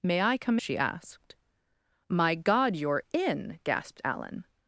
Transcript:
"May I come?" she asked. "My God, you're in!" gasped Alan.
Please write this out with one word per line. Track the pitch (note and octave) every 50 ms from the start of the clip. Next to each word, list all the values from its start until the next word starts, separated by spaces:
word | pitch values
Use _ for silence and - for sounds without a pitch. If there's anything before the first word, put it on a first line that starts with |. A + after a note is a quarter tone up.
| -
"May | F3+ F3 F3+
I | F#3+ A3+ C4
come?" | C4 - - A#3
she | A3+ - - C3
asked. | - C#3 - - F3 - - - - _ _ - _ _ _ _ _ _ _ _ _ _ _ _ _ _ _
"My | F3+ E3+ E3+ E3 E3
God, | E3 E3 - G#3 B3 C4+ B3+ F#3+
you're | D3+ D3 D3 C#3+ C#3+ - _
in!" | - E4 F#4+ E4 D3 C#3+ - - D#3+ D#3+
gasped | _ D3+ C3 - - - _ -
Alan. | - C3+ - - - - - - F3+ _ _ _ _